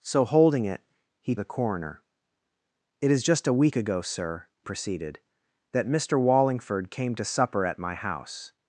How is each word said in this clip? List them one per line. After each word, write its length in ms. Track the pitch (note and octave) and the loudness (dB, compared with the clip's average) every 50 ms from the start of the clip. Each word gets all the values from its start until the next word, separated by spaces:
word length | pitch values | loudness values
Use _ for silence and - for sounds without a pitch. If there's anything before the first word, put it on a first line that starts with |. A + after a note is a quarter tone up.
So 240 | _ - - C#3+ B2+ | _ 2 2 2 2
holding 400 | A2+ D3 D#3+ D#3+ D#3+ C#3+ C3 A2 | 6 6 6 6 6 6 2 0
it, 160 | G2 F#2 - _ _ _ _ _ _ _ _ | -2 -4 -6 _ _ _ _ _ _ _ _
he 140 | _ - B2 | _ -4 -4
the 80 | G#2 G2+ | -2 -4
Coroner. 580 | - - - B2 A2 G2 F2 D#2+ D2+ D#2 - _ _ _ _ _ _ _ _ _ _ _ _ _ _ _ _ _ _ _ _ | -6 -4 -2 -2 -2 -2 -4 -6 -8 -10 -14 _ _ _ _ _ _ _ _ _ _ _ _ _ _ _ _ _ _ _ _
"It 80 | - C#3 | 2 2
is 140 | C#3+ C3 - | 2 4 4
just 240 | D#3+ E3+ - - | 2 0 2 2
a 60 | D3 B2+ | 0 2
week 220 | B2+ D3 D3+ - | 4 4 4 2
ago, 280 | B2 G#2+ G#2+ G2 F2+ | 0 -2 0 -2 -2
sir," 460 | F2 - - - F2+ E2 E2+ E2 - _ _ _ | -4 -6 -8 -6 -6 -6 -6 -8 -12 _ _ _
proceeded, 580 | _ - G2 - - G#2 F#2+ E2 D#2+ D2+ D2 - _ _ _ _ _ _ _ _ _ _ | _ -10 -10 -8 -6 -6 -6 -6 -6 -10 -12 -14 _ _ _ _ _ _ _ _ _ _
"that 160 | - B2+ G#2 A2+ | -4 -2 0 0
Mister 280 | D3 D#3+ - - D3+ | -2 -2 0 0 0
Wallingford 720 | C3+ B2+ B2+ B2+ C3+ C3+ C3+ B2+ B2 - - G#2 F#2+ F#2 F#2+ | 2 4 4 4 4 4 2 0 -4 -4 -4 -4 -4 -4 -6
came 280 | - - B2+ B2 A#2 | -8 -6 -6 -4 -4
to 80 | G#2 G#2+ | -4 -6
supper 420 | - - - B2+ - - G2+ F#2 | -4 0 0 -2 0 0 -2 -2
at 100 | F2+ E2 | -2 -2
my 180 | - F2+ F2 F2+ | -4 -8 -8 -8
house. 580 | - - G2+ E2+ C#2 B1 - - - - - _ _ _ | -8 -8 -8 -8 -8 -10 -14 -16 -18 -18 -20 _ _ _